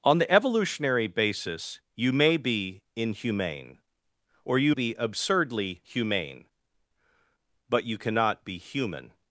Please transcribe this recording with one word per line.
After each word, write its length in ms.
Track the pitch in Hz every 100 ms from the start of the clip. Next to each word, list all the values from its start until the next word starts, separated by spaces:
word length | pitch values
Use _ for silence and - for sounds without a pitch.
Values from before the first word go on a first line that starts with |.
On 140 | 139 165
the 140 | 165
evolutionary 720 | 190 254 226 190 - 143 123
basis 720 | 110 113 107 101 95 82 - - _
you 160 | - 123
may 240 | 135 151
be 460 | 165 123 110 95 95 _
inhumane, 800 | - 113 104 120 101 90 73 64 - _ _ _ _ _ _
or 140 | - 131
you 160 | 143
be 260 | 135 120 113
absurdly 800 | 117 101 - 190 143 110 95 90
humane; 640 | _ 127 110 98 73 64 _ _ _ _ _ _ _ _ _ _ _ _ _
but 140 | 120
you 120 | 107 104
cannot 480 | 117 110 110 98
be 140 | - 92
human. 540 | - 139 117 73 60 _ _